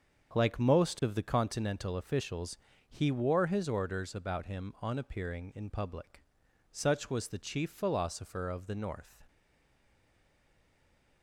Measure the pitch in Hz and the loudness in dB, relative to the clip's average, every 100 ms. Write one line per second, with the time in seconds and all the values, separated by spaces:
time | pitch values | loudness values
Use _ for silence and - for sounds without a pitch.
0 | _ _ _ 120 117 - 123 160 170 - | _ _ _ 4 4 4 6 8 6 2
1 | 120 104 - 120 113 120 107 98 98 90 | 0 0 2 2 2 0 -2 -2 -2 -4
2 | - 139 - 87 87 - _ - _ - | 0 -2 -2 -6 -6 -8 _ -20 _ 0
3 | 147 127 123 165 170 202 160 107 95 95 | 2 2 4 4 4 2 0 0 0 -2
4 | 92 101 92 90 82 98 95 - 110 131 | -4 -6 -4 -4 -4 -6 -6 -6 -4 -4
5 | 135 - 90 87 90 - 104 - 98 80 | -4 -4 -4 -4 -8 -10 -6 -4 -4 -6
6 | - - _ _ _ _ _ - 147 147 | -12 -20 _ _ _ _ _ -2 0 2
7 | - 123 - 98 - 139 160 - 202 127 | 0 -4 -2 -8 -4 -2 -4 -2 0 2
8 | 85 - 95 95 90 90 95 104 104 - | 0 -4 -8 -4 -4 -4 -4 -4 -4 -6
9 | - - - _ _ _ _ _ _ _ | -12 -20 -20 _ _ _ _ _ _ _
10 | _ _ _ _ _ _ _ _ _ _ | _ _ _ _ _ _ _ _ _ _
11 | _ _ | _ _